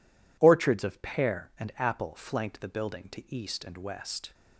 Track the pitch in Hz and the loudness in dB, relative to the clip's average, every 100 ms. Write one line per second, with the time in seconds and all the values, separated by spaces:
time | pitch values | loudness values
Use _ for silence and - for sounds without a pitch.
0 | _ _ - - 160 165 - 107 98 - | _ _ -20 8 8 10 4 0 -2 -6
1 | - - 127 90 78 - 107 - 123 - | -8 -2 -2 -2 -10 -12 -10 -2 -2 -2
2 | 87 80 - 127 107 - 101 110 107 90 | -8 -10 -6 -6 -6 -8 -8 -6 -6 -8
3 | 95 - - 131 101 - 98 87 98 95 | -14 -16 -12 -10 -8 -10 -12 -12 -10 -10
4 | - - - _ _ | -10 -12 -12 _ _